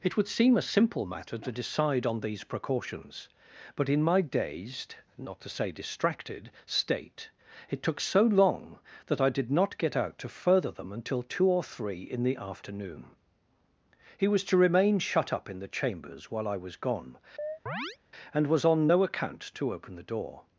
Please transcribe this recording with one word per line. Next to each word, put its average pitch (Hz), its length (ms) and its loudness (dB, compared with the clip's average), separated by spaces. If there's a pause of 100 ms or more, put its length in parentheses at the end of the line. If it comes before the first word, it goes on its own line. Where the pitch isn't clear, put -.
It - 160 0
would 208 100 2
seem 240 300 6
a 156 60 2
simple 202 420 2
matter 90 320 -8
to 117 140 -6
decide 127 560 0
on 113 140 0
these 107 220 -4
precautions; - 840 -6 (460)
but 139 120 0
in 143 140 2
my 175 200 4
dazed, 107 760 -4 (200)
not 101 260 -10
to - 80 -14
say 101 220 -4
distracted, - 800 -6 (160)
state, - 640 -4 (400)
it 135 140 -6
took 151 160 -2
so - 240 4
long, 190 560 4 (260)
that 143 160 0
I 135 80 4
did 127 220 -2
not 170 260 2
get 156 180 -2
out 101 220 -2
to 123 120 -10
further 180 420 2
them 90 200 -10
until 120 300 -4
two - 240 0
or 180 160 4
three 101 400 -6
in 120 220 -4
the 127 120 2
afternoon. 95 760 -10 (1040)
He 196 100 2
was 202 180 4
to 190 120 4
remain 185 400 6
shut - 340 0
up - 200 -4
in 95 80 -8
the 95 80 -8
chambers - 640 -4
while 107 160 -4
I 101 100 -2
was 90 200 -10
gone, 101 420 -4 (1120)
and 151 140 2
was 147 180 2
on 160 240 4
no 180 200 6
account - 500 -6
to 127 180 -2
open 90 220 -10
the 85 80 -12
door. 82 400 -6 (160)